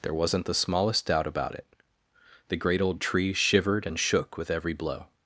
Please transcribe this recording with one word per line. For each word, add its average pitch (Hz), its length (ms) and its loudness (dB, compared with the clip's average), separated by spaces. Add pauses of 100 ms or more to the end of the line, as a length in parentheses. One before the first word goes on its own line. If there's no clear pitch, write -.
There 85 120 -4
wasn't 82 320 0
the 87 80 -4
smallest 92 540 0
doubt 78 200 2
about 71 280 -4
it. - 120 -14 (840)
The 90 80 0
great 90 240 2
old 92 180 0
tree 95 340 0
shivered 101 520 2
and - 140 -4
shook - 360 0
with 82 160 -4
every 82 220 -2
blow. 76 320 -6 (200)